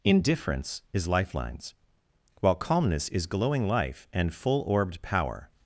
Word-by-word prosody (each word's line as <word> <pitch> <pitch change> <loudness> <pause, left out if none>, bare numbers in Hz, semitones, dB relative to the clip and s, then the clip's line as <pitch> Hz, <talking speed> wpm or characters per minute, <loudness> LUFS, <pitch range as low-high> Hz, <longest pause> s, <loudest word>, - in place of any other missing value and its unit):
Indifference 155 - +3
is 95 -4 -1
lifelines, 90 -9 -2 0.6
while 95 -2 +5
calmness 90 - +1
is 90 -4 -2
glowing 115 +4 +1
life 95 - -1
and 85 -2 0
full 130 +12 +1
orbed 100 -7 0
power. - - -2
95 Hz, 125 wpm, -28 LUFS, 85-130 Hz, 0.6 s, while